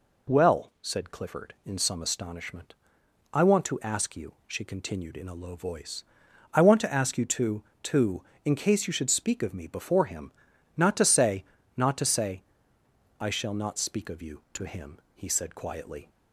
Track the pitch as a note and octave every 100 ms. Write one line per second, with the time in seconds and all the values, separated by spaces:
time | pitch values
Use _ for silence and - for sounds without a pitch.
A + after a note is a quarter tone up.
0 | _ _ - C3+ E3 G2 - _ - G2
1 | F#2 - F#2 - - - - F#2+ - F2+
2 | E2 - F2 E2+ - F2 - - _ _
3 | _ _ _ C#3+ F3+ G3 - C3+ G#2+ G#2
4 | - F2+ D#2 _ _ - G2+ F#2+ - G2
5 | E2+ D2+ F#2 F2 F2 F2 F#2 E2 - -
6 | _ _ _ _ _ D3+ F3+ A3 - C#3
7 | C3 - A#2+ - A#2 G#2 _ _ - D3
8 | A2 F2 _ _ D3 C#3+ G3 G#3 - -
9 | C3 - - A#3+ G2+ F2+ E2 F#2+ - F2+
10 | - D#2+ C#2 _ _ _ _ - F3+ G#3
11 | G3+ - A#2 G2 - _ _ - B2+ C#3
12 | C#3+ - G#2 F#2+ _ _ _ _ _ _
13 | _ _ G#2+ - A2 G2+ G#2+ - - A2
14 | - E2 D#2+ D2 _ - F#2 F#2 D2 E2+
15 | _ _ F#2 - E2 - F2 E2 - D2
16 | - _ _